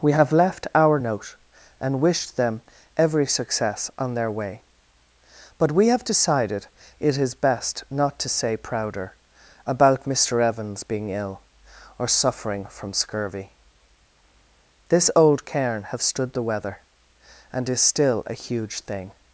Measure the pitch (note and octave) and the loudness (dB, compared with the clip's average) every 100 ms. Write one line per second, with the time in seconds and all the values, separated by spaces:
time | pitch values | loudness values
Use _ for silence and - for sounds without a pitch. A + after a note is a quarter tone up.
0 | D3 D3+ C#3+ D#3 F#3 - - D#3 D#3 D3+ | 4 4 4 4 4 0 0 4 4 4
1 | A#2+ G#2 - - _ _ - _ C3 C3+ | 0 -4 -8 -20 _ _ -20 _ -4 2
2 | D#3+ E3+ - - A#2+ A2 _ - _ - | 2 0 -4 -2 -2 -2 _ -20 _ 0
3 | D#3+ D#3 C#3 - A#2+ - A2+ G#2 - - | 2 2 0 -2 -4 -2 -2 -4 -10 -6
4 | C3 A#2+ A2+ G#2+ G2+ G#2+ _ _ _ _ | -4 -2 -4 -4 -6 -8 _ _ _ _
5 | _ _ _ - - _ D#3+ D#3+ A3+ A#3+ | _ _ _ -20 -20 _ 2 4 4 2
6 | - G#3+ - C#3+ G#2+ G2+ - _ - _ | 0 0 2 2 0 -4 -8 _ -20 _
7 | D3+ C#3 C3 - C#3 A#2 - - - C#3 | -2 0 -2 0 0 0 -4 -10 -8 -2
8 | C#3+ - - - A#2 A2 - A#2 G#2+ G2 | -2 -2 -6 -4 -2 -4 -6 -6 -4 -6
9 | F#2+ _ _ _ - - - C3 C#3 C3 | -10 _ _ _ -20 -12 -6 4 6 6
10 | C#3 C3 - A#2+ A#2 A2+ G#2 G2+ - G#2+ | 0 -2 0 2 2 0 -8 -10 -8 -6
11 | G#2+ G2 G2 F#2+ _ _ - - - - | -4 -6 -6 -10 _ _ -20 -20 -20 -8
12 | A#2+ - C3 - A2+ G2+ F#2+ - G2+ - | -2 0 0 -2 -6 -6 -8 -12 -8 -6
13 | - A2 G2+ G2 F#2+ _ _ _ _ _ | -4 -4 -6 -8 -12 _ _ _ _ _
14 | _ _ _ _ _ _ _ _ _ E3+ | _ _ _ _ _ _ _ _ _ 2
15 | - - D#3 C#3+ - D3 B2+ A2 G2 B2 | 4 6 6 6 0 -2 -2 -2 -6 -4
16 | - - B2+ C3 A2+ G#2+ G2+ F#2+ _ _ | -4 -2 -4 -2 -2 -4 -6 -12 _ _
17 | _ _ - - _ B2+ B2+ B2 - - | _ _ -20 -20 _ -6 -4 0 0 2
18 | C#3+ A2 - A2 - A#2+ G#2+ - - G2+ | 2 2 -4 -12 -6 -6 -4 -10 -8 -8
19 | F#2+ - _ | -10 -16 _